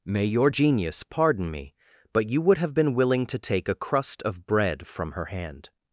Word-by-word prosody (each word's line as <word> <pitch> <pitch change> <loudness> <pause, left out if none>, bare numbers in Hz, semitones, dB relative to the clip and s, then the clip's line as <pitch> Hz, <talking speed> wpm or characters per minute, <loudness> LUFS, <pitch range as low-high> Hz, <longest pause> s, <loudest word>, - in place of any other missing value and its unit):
May 100 +2 -1
your 120 +7 +4
genius 140 - +2
pardon 150 - 0
me, 70 -2 -12 0.4
but 110 -1 +1
you 145 +6 +1
would 195 +3 +5
have 170 -3 -3
been 150 -4 +2
willing 125 0 +2
to 125 - -4
take 95 -2 -2
a 100 - 0
crust 135 -1 -1
of 90 -4 -6
bread 105 -6 0
from - - -8
her - - -6
hand. 85 -8 -10
110 Hz, 200 wpm, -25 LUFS, 95-140 Hz, 0.4 s, would